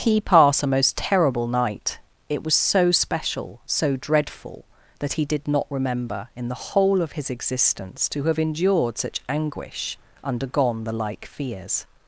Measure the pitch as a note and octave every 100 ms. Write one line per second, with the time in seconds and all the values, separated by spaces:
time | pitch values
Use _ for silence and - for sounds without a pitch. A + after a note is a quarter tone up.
0 | A#3 G#3+ - F3 C#3+ - C#3 C3+ C3+ -
1 | - F#3+ D3+ A#2+ A#2+ B2 A#2 G#2 - -
2 | _ _ _ D3 D#3+ - - F#3+ F3+ F3
3 | - E3 - - F#2+ G#2+ - - D3+ C3
4 | - D3+ C#3+ - - - - _ _ _
5 | C#3+ - D3 D3+ D3 D3 - C#3 C3+ B2
6 | A#2+ G#2 G#2+ - A#2+ B2 - G3 G3 F#3+
7 | E3 - - B2 - B2+ - - F#2+ -
8 | - D3 D3+ D#3 D#3+ D#3 F#3 F#3+ A#2+ A#2
9 | - - - D3 D#3 F#2 C2+ - - -
10 | - - - B2 C3 D3 B2+ A2+ A2+ A2+
11 | G#2+ - - - C3+ F#2+ - - - _